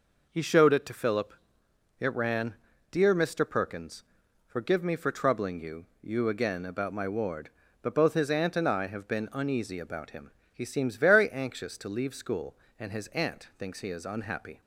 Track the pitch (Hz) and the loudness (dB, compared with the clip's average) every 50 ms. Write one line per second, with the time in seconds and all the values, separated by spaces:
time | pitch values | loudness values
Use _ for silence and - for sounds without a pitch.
0 | _ _ _ _ _ _ _ 170 147 - - 165 156 143 139 139 - - 123 - | _ _ _ _ _ _ _ -6 -2 4 8 8 10 10 8 6 0 -4 -10 -2
1 | - 120 104 104 104 - - _ _ _ _ _ _ _ _ _ _ _ _ _ | 0 0 2 0 -2 -4 -10 _ _ _ _ _ _ _ _ _ _ _ _ _
2 | 120 131 113 120 117 117 117 113 117 117 107 - _ _ _ _ _ _ - 170 | -4 -2 -2 0 0 0 0 0 -2 -2 -6 -10 _ _ _ _ _ _ 2 4
3 | 190 202 196 175 165 156 - - 151 - - 117 95 - - 85 85 - - - | 4 6 6 4 2 0 2 -2 -2 0 2 0 0 0 -4 -10 -10 -10 -14 -18
4 | _ _ _ _ _ _ _ _ _ _ - 123 113 - 185 180 170 180 170 156 | _ _ _ _ _ _ _ _ _ _ -6 -6 2 2 2 2 2 -2 -2 0
5 | - 139 - - - 135 123 101 101 92 90 82 80 80 78 82 87 _ _ _ | -2 -2 -2 2 2 2 2 2 -2 -4 -4 -6 -8 -8 -10 -10 -14 _ _ _
6 | - - 110 120 120 110 107 101 120 107 92 87 90 92 87 98 101 95 92 104 | -8 -4 -2 0 0 0 0 0 0 0 0 -4 -6 -6 -6 -4 -4 -4 -4 -4
7 | 98 95 101 113 110 92 82 78 76 - _ _ _ _ _ _ - 127 - 151 | -4 -2 -2 -2 -2 -2 -4 -6 -10 -14 _ _ _ _ _ _ -6 -2 4 4
8 | 156 156 - 160 151 135 151 151 165 170 - 175 165 147 107 95 95 95 107 101 | 4 6 4 2 0 2 0 0 0 0 0 0 2 2 2 2 0 -4 -6 -10
9 | 98 - 113 107 110 104 - 135 139 139 135 120 104 - 92 87 82 - 90 80 | -6 -4 -4 -4 -4 -4 -4 -4 -2 -2 -2 -2 -2 -4 -8 -10 -8 -8 -8 -10
10 | 76 - - 78 73 73 _ _ _ _ _ - 123 - - 147 135 123 104 - | -10 -12 -14 -14 -16 -16 _ _ _ _ _ -10 -10 -4 -2 -2 -2 -2 0 2
11 | 151 175 202 220 208 - - 135 135 123 - - - - - - - 101 101 120 | 6 8 8 8 6 2 -2 -6 -8 -6 -8 -10 -10 -10 -12 -10 -8 -6 -4 -2
12 | 131 139 131 - - - 110 87 71 69 - _ _ _ _ _ 113 104 101 110 | -4 -4 -6 -8 -4 -4 -4 -4 -4 -8 -12 _ _ _ _ _ -10 -8 -8 -8
13 | 104 - - 151 165 117 73 - - - _ _ 101 95 90 - - 98 87 85 | -10 -6 -4 -2 -2 -2 -4 -10 -20 -20 _ _ -10 -10 -8 -8 -8 -6 -6 -6
14 | 82 95 104 113 104 98 95 - - - 78 - _ | -8 -8 -8 -6 -6 -6 -8 -8 -8 -14 -18 -16 _